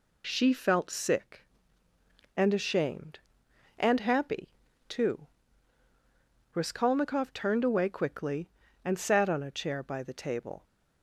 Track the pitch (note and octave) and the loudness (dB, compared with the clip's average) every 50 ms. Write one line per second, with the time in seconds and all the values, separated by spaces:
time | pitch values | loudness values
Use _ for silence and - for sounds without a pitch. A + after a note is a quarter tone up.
0 | _ _ _ _ - - - - B3 C4 B3+ - - G3+ F#3 F3+ - - - - | _ _ _ _ -10 -6 0 4 4 4 4 4 2 2 2 2 0 -4 -8 -6
1 | - - C#3+ - - _ - - _ _ _ _ _ _ _ _ _ _ _ _ | 0 0 0 0 0 _ -20 -20 _ _ _ _ _ _ _ _ _ _ _ _
2 | _ _ _ _ - _ _ - G3 G3+ G3+ G3 - - - F#3 D#3 C3 - - | _ _ _ _ -20 _ _ 2 2 2 2 0 -2 0 0 2 0 0 -2 -8
3 | - D#3 - - _ _ _ _ _ _ _ _ _ _ _ - - A3+ B3 A#3+ | -14 -16 -20 -20 _ _ _ _ _ _ _ _ _ _ _ 0 2 2 2 2
4 | G#3 A#3 B3 C4+ C#4+ C#4 - - - _ _ _ _ _ _ _ _ _ - - | 2 2 0 0 0 -2 -6 -8 -8 _ _ _ _ _ _ _ _ _ -2 0
5 | A#3+ F3+ A#2 - D3+ _ _ _ _ _ _ _ _ _ _ _ _ _ _ _ | 0 0 0 -4 -10 _ _ _ _ _ _ _ _ _ _ _ _ _ _ _
6 | _ _ _ _ _ _ _ _ _ _ _ E3+ D#3+ - - - A#3+ B3 C4 C#4 | _ _ _ _ _ _ _ _ _ _ _ -4 -4 -4 -2 0 2 2 2 2
7 | D4 - C#4 C#4 C4 - _ - - G3 G#3+ A#3 A#3+ B3+ A3+ F#3 F3+ G3 - - | 0 0 -2 -4 -4 -4 _ -4 0 0 2 2 2 2 2 2 0 0 0 -2
8 | E3+ C#3+ - - D#3+ C#3+ C#3+ D3+ F3 _ _ _ _ _ _ _ _ F3+ F#3+ F#3 | -4 -4 -2 -6 -6 -4 -4 -4 -6 _ _ _ _ _ _ _ _ -4 -4 -2
9 | - - G#3+ G3+ G3+ F#3+ E3+ C#3+ C#3 C#3 - - - E3 C#3 C#3 C#3 - C3+ C3+ | 2 4 4 4 4 2 0 -2 -4 -8 -10 -6 -4 -4 -4 -4 -6 -6 -8 -8
10 | C3 C3+ B2+ - - D3 A#2+ A#2+ - G2 F#2 F#2+ _ _ _ _ _ _ _ _ | -8 -10 -12 -8 -6 -4 -4 -4 -4 -8 -14 -14 _ _ _ _ _ _ _ _